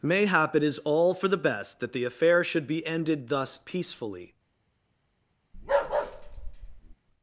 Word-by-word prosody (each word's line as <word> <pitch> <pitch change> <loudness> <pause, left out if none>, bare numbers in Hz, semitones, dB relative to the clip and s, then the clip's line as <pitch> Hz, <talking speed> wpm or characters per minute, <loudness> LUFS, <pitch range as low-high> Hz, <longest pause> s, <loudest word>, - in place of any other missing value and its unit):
Mayhap 165 -2 +3
it 150 - +3
is 150 -1 +2
all 165 +5 +2
for 185 +1 -1
the 200 +1 +1
best - - -2
that 120 - -7
the 125 -1 -3
affair 165 +8 +3
should 170 -3 -1
be 160 +2 -4
ended 160 -5 -2
thus 135 0 -1
peacefully. 105 - -5
160 Hz, 125 wpm, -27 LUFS, 140-175 Hz, -, Mayhap